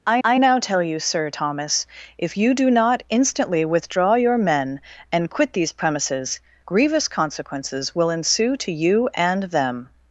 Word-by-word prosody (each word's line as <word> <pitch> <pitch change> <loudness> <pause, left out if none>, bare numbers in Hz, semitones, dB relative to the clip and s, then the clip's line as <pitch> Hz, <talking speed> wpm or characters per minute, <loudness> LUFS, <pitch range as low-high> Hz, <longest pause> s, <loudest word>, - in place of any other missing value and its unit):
I 235 +3 +4
I 245 +3 +4
now 260 -1 +6
tell 195 -7 0
you, 160 -2 -3
Sir 155 -1 -1
Thomas, 145 0 -2 0.3
if 170 +2 -5
you 235 +6 +3
do 260 -1 +3
not 240 +1 +3
instantly 220 - +1
withdraw 180 +5 +1
your 240 0 +3
men, 140 -8 0 0.3
and 170 0 0
quit 295 - -1
these 170 -5 -1
premises, 140 -5 -2 0.3
grievous 285 - +2
consequences 135 -3 -5
will 170 -1 +1
ensue 220 - +1
to 200 - -5
you 185 +10 +1
and 180 +3 0
them." 130 -9 -3
175 Hz, 160 wpm, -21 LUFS, 155-235 Hz, 0.3 s, now